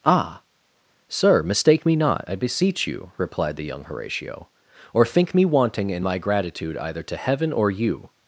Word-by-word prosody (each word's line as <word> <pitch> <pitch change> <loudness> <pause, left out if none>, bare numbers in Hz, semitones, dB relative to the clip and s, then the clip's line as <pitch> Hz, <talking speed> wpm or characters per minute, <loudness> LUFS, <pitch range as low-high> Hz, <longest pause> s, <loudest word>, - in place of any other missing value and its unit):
Ah! - - +2 0.7
sir, - - +4
mistake 155 - +4
me 165 0 +4
not, 155 -1 +1
I 95 - -4
beseech 125 - 0
you, - - -8
replied 75 0 -3
the 75 - -7
young 75 - -9
Horatio, - - -8 0.4
or 120 +1 +6
think 175 +10 +1
me 185 0 +6
wanting 120 - +1
in 90 -1 -4
my 95 0 -1
gratitude 90 -5 -3
either 80 0 -7
to - - -8
heaven 145 +4 -1
or 105 -2 +2
you. 110 +4 -3
110 Hz, 175 wpm, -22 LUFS, 90-155 Hz, 0.7 s, or